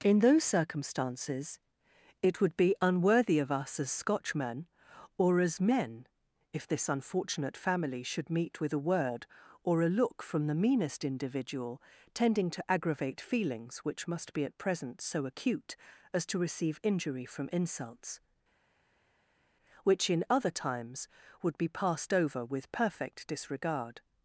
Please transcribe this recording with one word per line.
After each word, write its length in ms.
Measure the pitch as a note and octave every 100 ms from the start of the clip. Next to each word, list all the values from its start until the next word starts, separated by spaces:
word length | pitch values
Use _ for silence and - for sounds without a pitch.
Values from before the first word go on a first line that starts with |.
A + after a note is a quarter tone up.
In 140 | G3+ G#3
those 260 | A#3 D#4
circumstances 1160 | - F#3 D#3+ D3+ - - C3 B2 - C3 C#3+ - _ _ _ _ _ _
it 180 | F#3 -
would 160 | F#3 -
be 180 | F3+ -
unworthy 580 | F#3 F3+ F#3 A#3 A#3 D3+
of 140 | C3
us 300 | C#3 C#3 -
as 100 | C#3
Scotchmen, 720 | - - G3+ - D#3 B2 A#2+ E3+ _ _ - - -
or 240 | F3+ F3+
as 180 | F3+ D#3
men, 480 | F#3+ B3+ B2+ A#2 B2 _ _ _ _
if 120 | C#3+ -
this 220 | D#3 -
unfortunate 720 | C#3 - F#3 - - C#3 -
family 440 | - F3+ D3+ B2+
should 280 | B2+ - -
meet 340 | E3 E3+ -
with 120 | D3+
a 120 | D3+
word 400 | D3+ F#3 C3 A#2 - - - -
or 180 | - E3
a 80 | E3
look 320 | G3 C4 -
from 240 | - D#3+
the 180 | D3 D3+
meanest 400 | A3 C4+ D3+ -
individual 800 | C#3+ C3 C3+ C3+ B2+ C#3 A#2+ B2 - - _
tending 380 | - A#3 G#3+ F3+
to 140 | F3 -
aggravate 500 | F#3 E3 D3 C3+ -
feelings 600 | - A#3+ F3+ A2+ A#2 -
which 280 | D3+ - -
must 280 | E3+ -
be 100 | -
at 140 | C#3 -
present 420 | G3 F3 C3 B2
so 240 | - E3
acute 500 | C3+ - C4+ F#3+ - - - - _
as 140 | F3+ -
to 100 | F#3+
receive 420 | C#3 - E3 D3+
injury 420 | G#3+ F#3 D#3+ B2+
from 240 | B2 - C#3
insults, 720 | F3 F3 - A#2 A#2+ - - _ _ _ _ _ _ _ _ _ _ _ _ _ _ _ -
which 260 | - F#3+ -
in 160 | E3+ -
other 220 | C4 F#3
times 580 | - C#3+ B2 A#2 B2+ - - - -
would 140 | F3 -
be 120 | E3
passed 440 | - F#3+ D#3+ -
over 320 | F#3 D#3 C3
with 260 | A#2+ C3+ -
perfect 600 | - A3 - C3 - -
disregard. 720 | D3+ - C#3 E3 D3 A#2 - _ _